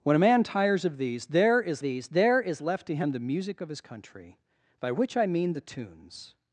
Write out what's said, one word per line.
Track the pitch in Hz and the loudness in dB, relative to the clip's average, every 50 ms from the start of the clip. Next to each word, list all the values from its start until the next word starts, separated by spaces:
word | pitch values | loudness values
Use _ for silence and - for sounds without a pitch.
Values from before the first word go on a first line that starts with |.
| _ | _
When | 147 151 | 4 4
a | 151 | 6
man | 180 226 247 240 220 | 6 6 6 4 2
tires | - - 196 196 202 202 185 - | 0 0 0 2 2 2 0 0
of | 175 147 | -4 -4
these | 135 135 123 120 120 - | -2 -4 -4 -4 -6 -8
there | - 143 170 202 226 233 247 | 0 2 4 4 4 4 2
is | 226 175 151 127 | 0 -2 -6 -4
these | 143 139 127 127 123 - | -4 -4 -4 -4 -8 -2
there | 151 175 202 240 247 262 | 2 2 4 4 4 2
is | 226 190 156 - | 0 -2 -6 -4
left | 147 160 185 190 - | -4 -4 -4 -4 -6
to | - 160 | -6 -4
him | 143 160 147 | -2 -2 -2
the | 131 123 | -2 -4
music | 120 127 139 180 190 202 190 _ | -4 -4 -4 -4 -4 -6 -8 _
of | 175 156 | -10 -10
his | 151 - | -10 -14
country, | _ - 123 107 98 - _ 98 87 87 92 _ _ _ _ _ _ _ _ _ | _ -16 -16 -16 -16 -18 _ -20 -20 -20 -20 _ _ _ _ _ _ _ _ _
by | - 123 | -4 -4
which | 123 170 262 262 - | 0 0 -2 0 0
I | 247 220 | 0 0
mean | 190 170 170 175 175 165 | 2 2 0 0 0 -2
the | 143 | -4
tunes. | _ - - 139 117 95 82 80 - 85 - - - - _ _ _ _ | _ -10 -12 -12 -12 -12 -14 -20 -20 -20 -20 -20 -20 -20 _ _ _ _